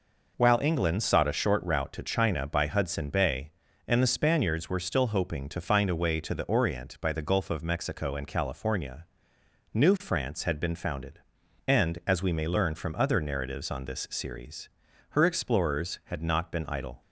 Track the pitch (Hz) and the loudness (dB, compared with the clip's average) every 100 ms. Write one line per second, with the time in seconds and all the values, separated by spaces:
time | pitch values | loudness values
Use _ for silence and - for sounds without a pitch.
0 | _ _ _ - 120 120 151 156 90 90 | _ _ _ 2 4 6 2 2 2 2
1 | - 87 73 73 104 101 85 73 67 - | 4 4 4 0 2 2 2 -2 -2 -8
2 | 71 - 113 82 69 76 76 101 92 - | -4 0 0 0 0 0 2 0 0 -2
3 | 71 95 90 65 73 _ _ _ - 120 | -2 2 2 0 -8 _ _ _ 0 2
4 | 127 - 151 165 92 80 - 92 - 135 | 2 2 2 2 2 0 -2 -4 0 0
5 | 123 101 90 78 71 87 - 104 101 85 | 2 0 0 -4 -4 -8 0 2 2 2
6 | 85 80 - 82 - 113 110 64 64 - | 0 0 -2 -4 0 0 0 -2 -10 -6
7 | 82 78 76 95 - 80 82 85 - - | -4 -4 0 0 0 -4 -2 -2 -4 -4
8 | 73 71 71 90 69 65 110 104 69 65 | -4 -4 -4 -2 -2 -2 -2 -2 -4 -10
9 | - _ _ _ _ _ _ 110 151 196 | -18 _ _ _ _ _ _ 2 4 4
10 | - 82 65 78 - 76 82 82 82 69 | 0 -2 -2 -4 -4 -2 -2 -2 -4 -4
11 | 67 - _ _ _ _ - 135 82 85 | -8 -16 _ _ _ _ 0 2 2 0
12 | - 90 95 80 80 104 87 78 85 80 | 0 2 2 2 2 2 0 -2 -4 -2
13 | 135 110 73 69 65 67 71 67 65 65 | 0 2 0 -2 -2 -6 -6 -6 -6 -8
14 | - - 71 60 60 - - _ _ _ | -8 -8 -8 -8 -12 -14 -16 _ _ _
15 | _ - 175 165 - 110 82 73 85 - | _ 2 2 0 0 2 4 0 -4 -10
16 | - 82 82 80 82 82 71 71 65 58 | -8 -4 0 0 0 -6 -4 -4 -6 -12
17 | _ | _